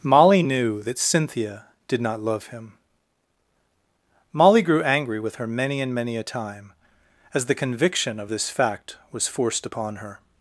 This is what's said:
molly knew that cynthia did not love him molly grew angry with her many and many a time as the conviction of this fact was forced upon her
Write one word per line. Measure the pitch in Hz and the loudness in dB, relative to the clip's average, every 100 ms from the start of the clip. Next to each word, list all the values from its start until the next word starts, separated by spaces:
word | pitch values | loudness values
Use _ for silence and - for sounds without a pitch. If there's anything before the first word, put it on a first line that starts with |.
molly | 143 139 175 196 | 6 8 8 6
knew | 139 131 120 104 | 2 0 0 -2
that | 107 127 | -6 -4
cynthia | - 165 151 123 107 101 - _ - | 0 0 0 -4 -6 -8 -18 _ -4
did | 123 | -2
not | 117 110 | 0 -2
love | 110 110 - | -4 -4 -6
him | 117 113 _ _ _ _ _ _ _ _ _ _ _ _ _ _ _ _ | -18 -18 _ _ _ _ _ _ _ _ _ _ _ _ _ _ _ _
molly | 151 180 226 | 4 6 6
grew | 170 160 | 4 2
angry | 156 139 131 107 | 4 0 0 -4
with | 107 | -4
her | - | -6
many | 113 117 135 139 | -6 -2 -2 -2
and | 131 | -4
many | 123 120 117 | -4 -4 -6
a | |
time | 107 123 104 101 101 _ _ _ _ _ _ | -6 -8 -8 -12 -20 _ _ _ _ _ _
as | 147 | -4
the | 123 | -2
conviction | 135 131 120 175 - 131 107 | -2 -2 0 0 0 -4 -6
of | 104 | -6
this | 110 - | -6 -4
fact | - 120 101 - - _ | 0 0 0 -12 -20 _
was | 113 - | -8 -6
forced | - 117 - | -2 -2 -2
upon | 117 120 107 104 | -8 -8 -8 -8
her | 107 98 _ _ | -14 -18 _ _